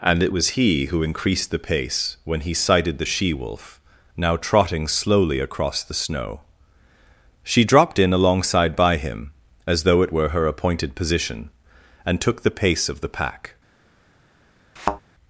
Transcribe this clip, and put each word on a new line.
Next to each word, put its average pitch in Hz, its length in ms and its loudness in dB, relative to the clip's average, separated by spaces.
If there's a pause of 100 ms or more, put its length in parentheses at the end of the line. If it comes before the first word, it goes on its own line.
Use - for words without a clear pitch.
And 87 220 2
it 92 100 0
was 87 200 -2
he 85 360 2
who 80 160 -2
increased 80 480 -2
the 82 80 -4
pace - 680 -4
when 80 180 -4
he 85 120 -6
sighted 82 440 2
the 78 80 -4
she 90 280 -2
wolf, 58 460 -10 (360)
now 85 200 0
trotting 87 500 2
slowly 87 540 2
across 71 420 -4
the - 120 -12
snow. 57 480 -6 (1000)
She - 220 2
dropped 143 340 6
in 92 160 4
alongside 90 640 2
by 87 220 4
him, 64 340 -8 (340)
as 82 160 0
though 90 200 4
it 85 120 0
were 78 160 0
her 80 180 0
appointed 80 480 -2
position, 80 560 -4 (540)
and 92 160 -2
took - 220 -2
the - 80 2
pace - 380 0
of 69 120 -10
the - 80 -8
pack. - 460 -10 (1700)